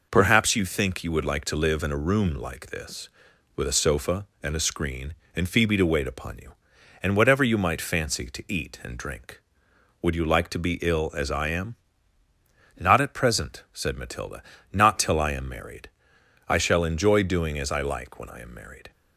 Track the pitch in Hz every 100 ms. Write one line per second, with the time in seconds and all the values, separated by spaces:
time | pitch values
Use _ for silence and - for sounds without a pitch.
0 | _ 110 101 110 - 117 92 - 98 87
1 | 85 78 73 71 - 76 80 78 73 73
2 | 78 104 95 67 62 62 - - - -
3 | - _ - _ _ - 67 - 80 73
4 | - 92 104 _ 73 80 - - 73 64
5 | 71 - _ - 90 120 110 104 87 78
6 | 65 - - - - - _ _ - -
7 | 95 101 117 135 131 110 87 80 - 85
8 | 76 - 58 - - 92 64 - - 60
9 | 73 62 - - _ _ _ _ _ _
10 | - 82 80 82 85 90 87 82 85 80
11 | 78 82 67 71 78 85 107 120 _ _
12 | _ _ _ _ _ _ _ - 90 117
13 | 139 - 127 104 71 - _ - 76 65
14 | 58 - 50 52 - - _ 98 107 107
15 | - 80 76 69 65 55 - - - _
16 | _ _ _ _ - 85 - 87 82 80
17 | 104 107 92 90 80 73 69 73 69 64
18 | 60 - - 62 60 60 53 - - _
19 | _